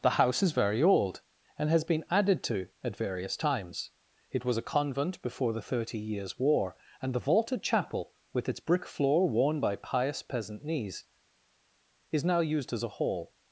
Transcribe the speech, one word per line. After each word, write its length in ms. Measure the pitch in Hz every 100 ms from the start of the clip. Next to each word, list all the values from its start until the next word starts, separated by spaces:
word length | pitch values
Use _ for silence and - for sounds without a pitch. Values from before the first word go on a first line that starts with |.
The 100 | 127
house 300 | - 127 -
is 100 | 185
very 300 | 131 101 107
old, 400 | 170 175 98 - _ _ _ -
and 100 | 151
has 140 | 165
been 220 | - 160 -
added 320 | 185 196 175
to 260 | - 104 90 _
at 120 | 123
various 420 | 110 107 92 95 -
times. 540 | 151 127 90 87 - _ _ _ _
It 140 | 131
was 120 | 123 113
a 100 | -
convent 540 | 147 147 131 156 180
before 320 | 123 - 120
the 80 | 113
Thirty 380 | - 123 113 110
Years' 400 | 107 101 98 -
War, 360 | 135 143 92 - - -
and 100 | 131
the 60 | 123
vaulted 420 | 95 185 220 247
chapel, 520 | - 214 - 104 87 _ _
with 160 | 127 120
its 100 | 123
brick 280 | - 180 -
floor 420 | - 135 156 180
worn 300 | 113 139 156
by 160 | 113
pious 480 | 101 - 127 135 139
peasant 400 | - 123 101 107
knees, 400 | 147 160 104 - - _ _ _ _ _ _ _ _ _ _
is 140 | 151
now 160 | 160 175
used 320 | 160 151 131
as 100 | 113
a 140 | 110 -
hall. 360 | 139 92 85 _ _